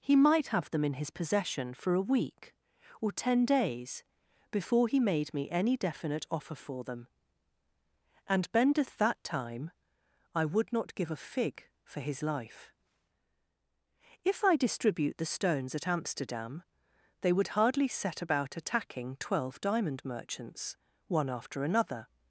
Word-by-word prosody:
He 280 Hz, -, +5 dB
might 300 Hz, +2 st, +7 dB
have 220 Hz, -, -1 dB
them 155 Hz, -2 st, +1 dB
in 145 Hz, -2 st, 0 dB
his 150 Hz, +2 st, -5 dB
possession 160 Hz, -8 st, -1 dB
for 180 Hz, +6 st, 0 dB
a 180 Hz, -, +4 dB
week 255 Hz, +7 st, -1 dB, 0.4 s
or 215 Hz, -2 st, 0 dB
ten 245 Hz, +4 st, +3 dB
days 185 Hz, -, +1 dB, 0.5 s
before 235 Hz, +4 st, +3 dB
he 275 Hz, +4 st, +3 dB
made 160 Hz, -, +1 dB
me 140 Hz, -1 st, -3 dB
any 200 Hz, +10 st, +2 dB
definite 155 Hz, -, -3 dB
offer 160 Hz, 0 st, -5 dB
for 130 Hz, -3 st, -8 dB
them, 120 Hz, -1 st, -9 dB, 1.2 s
and 190 Hz, -2 st, +1 dB
bendeth 275 Hz, +5 st, +4 dB
that 220 Hz, +3 st, +2 dB
time 130 Hz, +1 st, -5 dB, 0.6 s
I 165 Hz, -, +2 dB
would 215 Hz, +10 st, +1 dB
not 230 Hz, -2 st, -1 dB
give 170 Hz, -4 st, -2 dB
a -, -, -2 dB
fig -, -, -4 dB, 0.2 s
for -, -, -9 dB
his 145 Hz, 0 st, -5 dB
life. 145 Hz, -7 st, -5 dB, 1.5 s
If 395 Hz, +4 st, +1 dB
I 380 Hz, -4 st, +8 dB
distribute 215 Hz, -, +2 dB
the 165 Hz, -1 st, -2 dB
stones 145 Hz, -8 st, 0 dB
at 150 Hz, +3 st, -4 dB
Amsterdam 140 Hz, -5 st, -3 dB, 0.6 s
they 180 Hz, -, +4 dB
would 195 Hz, +3 st, +3 dB
hardly 255 Hz, +7 st, +4 dB
set 195 Hz, -7 st, -3 dB
about 145 Hz, -3 st, 0 dB
attacking 135 Hz, -, -3 dB
twelve 130 Hz, -1 st, -2 dB
diamond 200 Hz, -, 0 dB
merchants 125 Hz, -3 st, -7 dB, 0.3 s
one 155 Hz, -5 st, +1 dB
after 125 Hz, +2 st, -5 dB
another. 160 Hz, -, +1 dB
170 Hz, 145 wpm, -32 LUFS, 140-225 Hz, 1.5 s, I